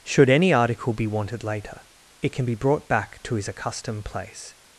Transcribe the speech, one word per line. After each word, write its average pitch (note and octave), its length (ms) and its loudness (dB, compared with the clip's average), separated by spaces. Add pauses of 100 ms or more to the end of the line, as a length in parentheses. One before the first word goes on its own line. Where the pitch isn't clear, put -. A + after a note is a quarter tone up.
Should C3+ 260 6
any E3+ 240 6
article A#2 400 2
be A2 140 -2
wanted G#2+ 360 -4
later, G#2+ 380 -8 (400)
it C#3+ 80 -2
can - 160 -4
be A#2+ 120 0
brought C3+ 320 0
back - 360 -2
to A#2+ 120 -4
his G2+ 120 -4
accustomed A2 580 -8
place. - 500 -12 (240)